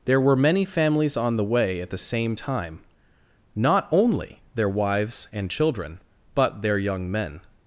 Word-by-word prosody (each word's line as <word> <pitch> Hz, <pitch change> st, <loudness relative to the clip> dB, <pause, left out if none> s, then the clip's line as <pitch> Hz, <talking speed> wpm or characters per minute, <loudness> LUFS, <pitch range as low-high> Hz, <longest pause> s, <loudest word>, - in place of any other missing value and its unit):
There 130 Hz, +1 st, +4 dB
were 135 Hz, +1 st, +5 dB
many 155 Hz, +9 st, +4 dB
families 155 Hz, -5 st, +1 dB
on 115 Hz, 0 st, 0 dB
the 105 Hz, -, 0 dB
way 100 Hz, -5 st, +1 dB
at 90 Hz, -, -9 dB
the 95 Hz, -, -5 dB
same 115 Hz, +2 st, -1 dB
time 105 Hz, -, -6 dB, 0.7 s
not 115 Hz, +5 st, +3 dB
only 205 Hz, +8 st, +1 dB
their 110 Hz, -4 st, 0 dB
wives 105 Hz, +2 st, -1 dB
and 100 Hz, -3 st, -5 dB
children, 95 Hz, -, -2 dB, 0.3 s
but 100 Hz, -, +1 dB
their 105 Hz, -1 st, +1 dB
young 95 Hz, -2 st, -3 dB
men. 90 Hz, -7 st, -4 dB
110 Hz, 165 wpm, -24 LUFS, 100-135 Hz, 0.7 s, were